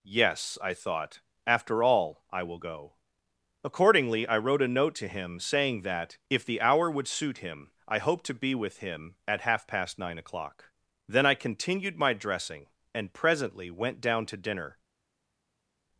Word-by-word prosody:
"Yes," - - +2
I - - -1
thought, - - -5 0.3
"after 115 -1 +3
all 125 +1 +3
I 95 - -3
will 85 -1 -8
go." 80 -4 -12 0.7
Accordingly 125 - +5
I 110 -2 +3
wrote 135 +5 +2
a 130 -1 +2
note 150 +3 +3
to 105 - -7
him 90 -3 -8
saying 135 0 +1
that, 85 -2 -5
if 135 -3 +2
the 115 -2 -2
hour 165 +4 +6
would 140 -5 -3
suit 145 -4 -2
him, 80 -6 -12 0.2
I - - +1
hoped 165 +2 0
to 140 - -4
be 135 +2 -1
with 110 -5 -4
him 85 -2 -10
at - - 0
half - - +1
past - - -4
nine 85 -3 -7
o'clock. - - -11 0.4
Then 130 +7 +5
I 140 - +8
continued 180 - -3
my 140 -4 +4
dressing 75 -8 -5 0.3
and 100 -6 -6
presently 140 - 0
went 115 +8 -4
down 115 -2 0
to 105 - -9
dinner. 95 -3 -6
115 Hz, 170 wpm, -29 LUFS, 90-140 Hz, 0.7 s, I